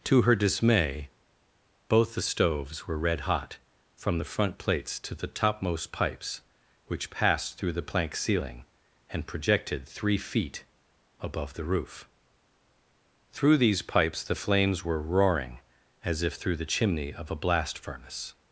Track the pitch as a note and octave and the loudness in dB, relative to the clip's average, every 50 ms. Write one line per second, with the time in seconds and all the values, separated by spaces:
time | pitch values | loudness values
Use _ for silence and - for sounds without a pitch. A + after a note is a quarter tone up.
0 | _ - C#3+ B2+ G#2 A#2+ A#2+ G2 G#2+ G2 - - A#2 A2+ A#2 G2 D#2+ C#2+ C#2 D2 | _ 6 6 6 6 6 4 4 4 0 2 2 4 4 4 4 2 0 -2 -8
1 | D2 - _ _ _ _ _ _ _ _ _ _ _ _ _ _ _ _ A2 A2+ | -10 -12 _ _ _ _ _ _ _ _ _ _ _ _ _ _ _ _ 4 4
2 | A2+ G#2+ - A2+ - - - - G2 E2+ D#2 D2 C#2 C#2 D2+ - - - D#2+ D#2 | 4 2 -2 -6 -6 -4 0 2 2 2 2 -2 -6 -8 -10 -12 -6 -6 -4 0
3 | D#2+ E2 E2 D#2+ D#2 F2+ F2 D2 - - - - _ _ _ _ _ _ _ _ | 0 0 0 0 0 -2 -2 -2 -2 -8 -18 -20 _ _ _ _ _ _ _ _
4 | - G#2 F2 E2 D#2+ - - - G#2 G2 F#2 - - - F#2 - C#2 - - - | -2 -2 0 0 -2 -4 -2 0 0 0 -2 -4 -2 -2 0 0 -2 -8 -12 -10
5 | - - F#2+ - - E2+ - - - G#2+ G#2+ - F#2+ F2 E2+ D#2 - - - - | -10 -10 -8 -8 -8 -10 -2 0 0 0 2 0 -2 -2 -2 -2 -4 -10 -2 -2
6 | F#2 D2+ - - - - - - _ _ _ _ _ _ _ _ _ _ F2 E2+ | -2 -2 -2 -6 -10 -12 -12 -12 _ _ _ _ _ _ _ _ _ _ -6 -6
7 | - - - - G#2+ G2+ E2 D#2+ - - - - G2+ F2+ D#2+ E2+ D#2+ - - F#2 | -6 -10 -4 0 2 2 2 2 -2 -10 -8 -4 -4 -2 -2 -2 -6 -2 -2 -2
8 | E2+ D#2 - - - - G#2 F2+ D2 B1+ A#1+ A#1+ - _ _ _ _ _ _ _ | -2 -2 -4 -4 -2 0 0 0 0 -4 -8 -12 -16 _ _ _ _ _ _ _
9 | _ _ - E2+ D#2 - - D#2 D2+ - G#2 - - - D#2 C2+ C2+ - - - | _ _ -6 -6 -6 -6 -8 -4 2 2 2 2 2 -4 -6 -6 -8 -12 -10 -4
10 | - G#2 G#2 F#2+ - - - A#2+ E2+ C#2 - - - _ _ _ _ _ _ _ | 0 0 0 0 -2 -2 -2 -2 -2 -2 -8 -12 -16 _ _ _ _ _ _ _
11 | _ _ _ _ - D#2 - D#2+ D2 C#2+ - - D#2 D#2+ F#2 F2 C#2 - - - | _ _ _ _ -10 -6 -4 -6 -6 -6 -6 -8 -4 -2 -2 -2 -2 -6 -14 -18
12 | - _ _ _ _ _ _ _ _ _ _ _ _ _ _ _ _ _ _ _ | -20 _ _ _ _ _ _ _ _ _ _ _ _ _ _ _ _ _ _ _
13 | _ _ _ _ _ _ - - - D3 D#3 C#3+ B2 A2 G2+ - - - - F#2+ | _ _ _ _ _ _ -4 2 6 6 6 8 6 4 4 2 -2 2 4 4
14 | E2 D#2+ - - - - F2+ - - - G2 G2 G2 G2 F#2+ F2 - E2+ D#2+ D#2 | 4 4 0 -6 -4 -4 -4 -4 2 2 4 4 4 4 2 0 -2 -2 -2 -2
15 | D2+ D#2+ F2 F#2+ G2 F#2+ F2 D2 C2 B1 B1 - _ _ _ _ _ _ _ _ | -2 0 2 4 4 4 4 2 -2 -6 -12 -16 _ _ _ _ _ _ _ _
16 | - F#2 E2 D#2 E2+ E2 - - - F#2+ E2+ D2+ D#2+ - - - A#2 G#2 F2 D2+ | -4 -4 -2 0 -2 -2 -4 -2 -4 -4 -2 -2 -2 -4 0 0 2 2 0 -2
17 | C#2+ C#2+ D2 - D#2+ D2+ E2 D2 - F2+ F2 E2 D#2 - - - - - - - | -4 -6 -8 -10 -8 -8 -6 -2 0 2 2 2 0 -4 -8 -10 -10 -12 -12 -12
18 | - - - - - - - _ _ _ | -14 -14 -12 -12 -12 -14 -16 _ _ _